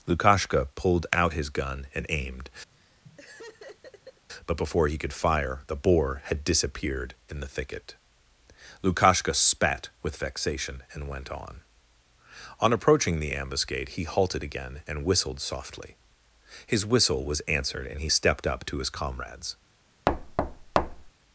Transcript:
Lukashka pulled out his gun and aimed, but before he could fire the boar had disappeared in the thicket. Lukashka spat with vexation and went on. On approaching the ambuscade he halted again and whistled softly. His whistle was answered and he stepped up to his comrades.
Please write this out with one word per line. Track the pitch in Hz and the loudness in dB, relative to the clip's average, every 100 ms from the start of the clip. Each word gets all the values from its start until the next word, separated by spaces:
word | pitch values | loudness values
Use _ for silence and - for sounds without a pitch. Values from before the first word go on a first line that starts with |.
| - | 0
Lukashka | 85 104 98 - 71 65 | 4 6 6 4 2 0
pulled | - 95 87 82 | 0 4 4 4
out | 82 87 | 2 4
his | 82 73 | 2 -4
gun | 73 67 67 67 | -4 -4 -8 -8
and | - 85 | -8 -4
aimed, | 80 65 64 65 - - _ _ _ - - - - 453 - - - 523 - - _ _ - | -4 -4 -10 -14 -14 -20 _ _ _ -20 -20 -20 -18 -18 -18 -20 -18 -20 -20 -20 _ _ -14
but | - 78 | -4 -2
before | 82 87 76 | 0 4 2
he | 76 | 2
could | - | -6
fire | - 85 78 65 65 - | 0 2 2 0 -6 -6
the | |
boar | 71 - 85 69 67 | 0 4 6 4 -4
had | - 73 | -4 -4
disappeared | - 85 69 - 73 67 62 - - | 2 0 0 -4 -6 -4 -8 -12 -12
in | 76 | -10
the | 65 | -8
thicket. | - 65 - - - _ _ _ _ _ - - - | -8 -8 -12 -14 -20 _ _ _ _ _ -20 -20 -2
Lukashka | 95 85 98 90 - | 0 6 6 6 0
spat | 76 - - 78 69 - _ | 4 4 4 2 0 -8 _
with | 80 - | -8 -4
vexation | 69 - - 73 - 65 - | -6 -4 -4 -4 -6 -10 -12
and | 78 71 | -12 -8
went | 69 67 | -10 -8
on. | 69 - - _ _ _ _ _ _ _ - - - | -10 -10 -18 _ _ _ _ _ _ _ -20 -20 0
On | 113 | 2
approaching | 117 - 151 - 82 | 4 6 6 4 0
the | 73 | -2
ambuscade | 67 67 69 - 65 67 | -4 -4 -4 -2 -4 -6
he | - | -8
halted | 82 - 92 - | -4 0 0 -2
again | 73 67 64 69 - | -6 -8 -10 -12 -8
and | 76 | -4
whistled | 76 92 - 67 | 2 2 0 -6
softly. | - 65 - - - _ _ _ _ _ _ - - | -6 -8 -10 -14 -16 _ _ _ _ _ _ -20 -2
His | 110 104 | 0 4
whistle | 120 - 67 67 | 4 4 2 0
was | 76 | -4
answered | - 73 71 - 64 | 0 -2 -2 -6 -8
and | 65 | -6
he | 80 | 0
stepped | - 90 73 78 | 2 2 2 -2
up | 65 - | -2 -4
to | 69 | -4
his | - | -4
comrades. | - 73 64 60 57 - - _ _ _ _ - - - - - - - - - - - _ _ | -4 -6 -6 -10 -10 -12 -12 _ _ _ _ 0 0 -4 -4 -4 -8 0 0 0 -10 -18 _ _